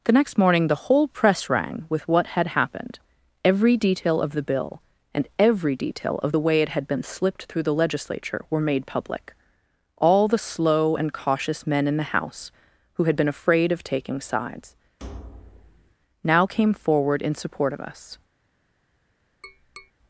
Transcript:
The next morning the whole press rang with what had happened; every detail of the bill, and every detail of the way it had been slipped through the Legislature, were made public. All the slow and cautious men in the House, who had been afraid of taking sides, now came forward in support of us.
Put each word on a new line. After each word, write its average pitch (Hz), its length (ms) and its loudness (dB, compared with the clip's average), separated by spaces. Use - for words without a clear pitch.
The 226 80 4
next 277 220 2
morning 175 300 4
the 147 240 -2
whole 285 180 4
press - 400 2
rang 127 400 -4
with 156 200 -4
what 165 260 2
had 170 240 -2
happened; - 400 -4
every 208 320 4
detail 185 420 0
of 151 140 -2
the 147 120 -4
bill, - 380 -4
and - 140 -2
every 185 380 2
detail - 440 -4
of 147 120 -2
the 151 100 0
way 156 220 2
it 151 80 0
had 143 180 -4
been 139 140 -4
slipped - 440 -4
through - 180 -6
the 151 100 0
Legislature, - 760 -4
were 156 100 0
made 143 240 0
public. - 480 -8
All 196 300 4
the 220 100 2
slow 156 600 0
and 151 180 -2
cautious - 520 -4
men 143 220 0
in 147 80 0
the 151 160 -4
House, - 400 -4
who 170 100 0
had 156 100 2
been 147 140 2
afraid 165 420 2
of 170 120 -4
taking 135 360 -6
sides, - 560 -6
now 165 240 4
came 214 260 0
forward 143 480 0
in 151 140 -2
support 143 380 -4
of 143 80 -12
us. - 380 -16